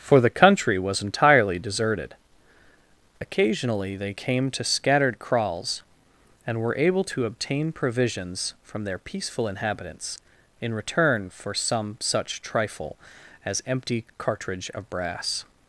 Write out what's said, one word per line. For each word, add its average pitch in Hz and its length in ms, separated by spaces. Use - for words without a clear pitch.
For 143 180
the 117 100
country 180 480
was 95 240
entirely 104 580
deserted; 101 560
occasionally 117 760
they 101 180
came 127 380
to 123 120
scattered 135 560
kraals, 101 640
and 113 140
were 113 160
able 185 300
to - 200
obtain 139 460
provisions 113 800
from - 180
their 95 140
peaceful - 500
inhabitants 98 720
in 117 140
return 110 600
for - 200
some 107 460
such - 420
trifle - 560
as 101 200
empty 123 380
cartridge 95 560
of 101 160
brass. - 540